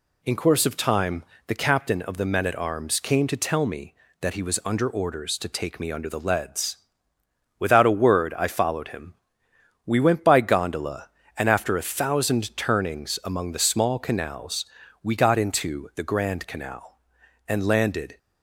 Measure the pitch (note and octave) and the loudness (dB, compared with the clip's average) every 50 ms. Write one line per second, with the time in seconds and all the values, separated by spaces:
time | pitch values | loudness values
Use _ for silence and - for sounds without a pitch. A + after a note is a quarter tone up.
0 | _ _ _ _ _ B2+ A#2+ - - E3 D#3 C3 - C3 - - - B2+ A2 G2+ | _ _ _ _ _ -2 -2 2 4 4 4 4 2 0 -2 -2 0 2 2 2
1 | F#2+ F2+ F2 E2+ - _ - - _ - A2 - - C#3+ C#3 C3+ - - G#2+ F2+ | 2 0 -2 -6 -8 _ -20 -20 _ -8 -6 -2 2 2 2 2 2 -2 -2 -2
2 | F2 - F#2 F2+ G2 F#2+ G2 F#2+ F#2 F2+ - - E2+ E2 D#2+ D#2 D#2 D#2 - - | -2 -6 -4 -4 -2 0 0 0 0 0 -2 -4 -4 -4 -4 -6 -6 -4 -4 -6
3 | - - C#3 C#3 C#3+ C3+ C#3+ - - - D#3 D#3 D3+ A#2 D#2+ C#2+ C#2+ - _ _ | 0 2 2 2 2 0 -2 -4 -2 -2 0 0 0 0 -2 -6 -10 -14 _ _
4 | _ _ _ _ - F2+ - G#2 F#2+ F2 F2+ - - G2 G#2 G#2+ A#2+ B2+ - G#2 | _ _ _ _ -6 -4 -4 -4 -4 -4 -4 -4 -2 -2 -2 -2 -2 -2 -2 -2
5 | F#2 F2 D#2+ D#2 D2+ - - - - F2 - - - E2+ - - F2 E2 D#2 D#2 | -4 -4 -6 -8 -6 -6 -6 -6 -8 -10 -8 -6 -8 -8 -6 -6 -6 -6 -6 -6
6 | D#2+ D#2+ D#2 D#2 D#2 F#2+ F#2 E2 C#2+ - - - - - - _ _ _ _ _ | -8 -8 -8 -6 -2 0 0 0 -2 -6 -8 -6 -6 -6 -8 _ _ _ _ _
7 | _ _ _ _ _ _ _ _ _ _ _ _ - G2+ B2 A#2 A#2 A#2 G#2 G2 | _ _ _ _ _ _ _ _ _ _ _ _ 2 6 6 8 8 6 4 6
8 | B2 B2 G#2 F2+ E2 D#2+ - - F2 F#2 - - F#2+ E2 E2 D#2 D2+ - - C#2+ | 6 6 6 4 2 -2 -2 -4 -4 -2 0 0 0 0 0 -4 -8 -10 -14 -14
9 | D2 F2+ - _ _ _ _ _ _ _ _ _ _ _ _ _ _ - A#2 B2 | -16 -18 -20 _ _ _ _ _ _ _ _ _ _ _ _ _ _ 0 0 4
10 | C3 E3 E3+ E3 - E3 D3 C3 A2+ - A2 F#2 F2+ F2+ E2 D#2 D2 C#2+ C#2 - | 4 4 2 4 6 6 6 6 6 4 2 2 2 0 -4 -4 -6 -6 -8 -10
11 | - _ _ _ _ _ _ - G#2+ A2+ A2 G2+ - - G2 F2 - - - - | -14 _ _ _ _ _ _ 0 2 4 4 4 2 0 -2 -2 -2 -6 -4 -4
12 | - C3 C#3+ C#3+ C3 - C3 A#2 G#2+ - - - - - A2+ G#2 F#2+ E2+ D#2 D2 | -2 0 0 0 0 0 0 0 -2 -4 -8 -6 0 0 2 2 0 -2 -6 -8
13 | D2 - - - - F#2+ F#2 F2+ F2 F2 E2 D#2+ - - - A2 A2 A#2+ B2+ B2+ | -8 -8 -8 -6 -6 -6 -4 -4 -4 -6 -4 -2 -2 0 2 0 0 0 0 -4
14 | - - A#2+ F#2+ E2 D2 C#2+ B1+ A#1+ D#2 - - - _ - - - - _ _ | -2 -2 -2 -2 -2 -4 -8 -12 -10 -10 -8 -8 -10 _ -16 -20 -20 -20 _ _
15 | - G#2+ A2+ G#2+ B2 A2+ A#2 A2 G#2 G2+ - - - E2+ D2 C#2+ C#2 - _ - | -4 -4 2 2 4 4 4 4 2 0 -2 -4 -4 -4 -6 -6 -10 -10 _ -8
16 | E2 - G#2 G2+ G2+ G2 F#2+ E2+ - - - D#2 C#2 C2+ C2 A#1+ - - _ _ | -4 -2 0 0 0 0 -2 -4 -8 -10 -10 -10 -10 -10 -12 -14 -16 -20 _ _
17 | _ _ _ _ _ _ _ _ _ - G#2+ G#2 F#2+ G2+ G#2+ A2 A2 A2 F2 E2+ | _ _ _ _ _ _ _ _ _ -4 -2 0 2 2 4 4 2 2 -2 -4
18 | C#2 - - _ _ _ _ _ | -8 -8 -14 _ _ _ _ _